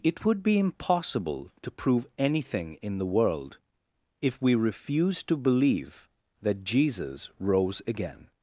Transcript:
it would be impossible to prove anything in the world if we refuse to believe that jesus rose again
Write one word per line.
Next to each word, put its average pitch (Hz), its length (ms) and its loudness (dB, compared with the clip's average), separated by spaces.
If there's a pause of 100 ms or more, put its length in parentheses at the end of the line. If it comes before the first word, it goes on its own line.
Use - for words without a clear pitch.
it - 220 0
would 220 160 2
be 208 160 4
impossible 131 920 -2 (100)
to - 80 -8
prove 123 380 0 (100)
anything 135 640 -2
in 101 180 -4
the 95 80 -2
world 90 520 0 (640)
if 135 200 -2
we 127 140 4
refuse 143 720 -2
to 165 120 0
believe 127 720 0 (320)
that 101 220 -2
jesus 98 680 -2 (100)
rose 95 440 2
again 98 440 -6 (140)